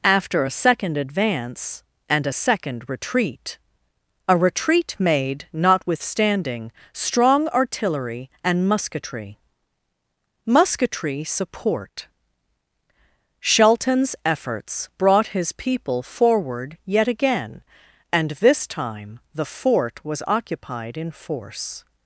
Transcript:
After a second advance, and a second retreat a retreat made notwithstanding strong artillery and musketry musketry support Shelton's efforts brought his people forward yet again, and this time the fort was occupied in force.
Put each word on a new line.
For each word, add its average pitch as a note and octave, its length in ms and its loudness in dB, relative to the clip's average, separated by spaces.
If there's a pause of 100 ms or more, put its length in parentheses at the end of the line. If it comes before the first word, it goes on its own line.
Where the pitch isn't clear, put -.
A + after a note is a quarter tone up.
After F#3+ 420 2
a C3+ 80 -2
second G3 460 0
advance, C#3+ 840 -4 (260)
and D3 160 0
a C#3 80 -2
second B2+ 560 -2
retreat - 720 -4 (720)
a F#3 80 6
retreat D#4+ 640 0
made C#3+ 540 0
notwithstanding F3 1200 0 (200)
strong C4+ 560 2
artillery C3+ 800 -2 (140)
and F3+ 240 2
musketry A#2+ 720 -6 (1040)
musketry A3+ 800 2
support - 800 -6 (1300)
Shelton's B3+ 760 4 (100)
efforts - 640 -4 (100)
brought G3 300 4
his F3+ 240 -4
people C3+ 500 -4
forward D#3 840 0
yet G#3 240 2
again, A3 540 -2 (500)
and D#3+ 200 2
this A#3+ 340 4
time A2 540 -8 (120)
the D3+ 140 -4
fort F3 580 0
was D3+ 220 -6
occupied B2+ 680 -4
in D#3+ 140 -6
force. - 760 -10 (200)